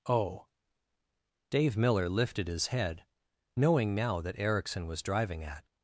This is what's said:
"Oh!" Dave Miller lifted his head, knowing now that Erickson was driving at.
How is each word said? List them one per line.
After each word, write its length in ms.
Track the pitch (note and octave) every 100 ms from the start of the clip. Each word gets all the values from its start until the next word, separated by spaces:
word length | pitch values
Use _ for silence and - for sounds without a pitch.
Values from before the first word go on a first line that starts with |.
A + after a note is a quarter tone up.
| -
"Oh!" 400 | A#2+ F#2+ F#2 - _ _ _ _ _ _ _ _ _ _
Dave 280 | C3+ D3+ G#2
Miller 320 | A#2+ G#2 F2+
lifted 380 | G2 C#3+ - F2
his 200 | E2+ -
head, 380 | B2+ F#2 D#2+ _ _ _ _ _ -
knowing 380 | D3 D#3+ G#2+
now 280 | G2+ A#2+ F2
that 180 | E2+ F#2+
Erickson 480 | G#2 G#2+ - - E2
was 140 | D#2+
driving 420 | - G2+ A2 E2
at. 200 | D#2 D2 _ _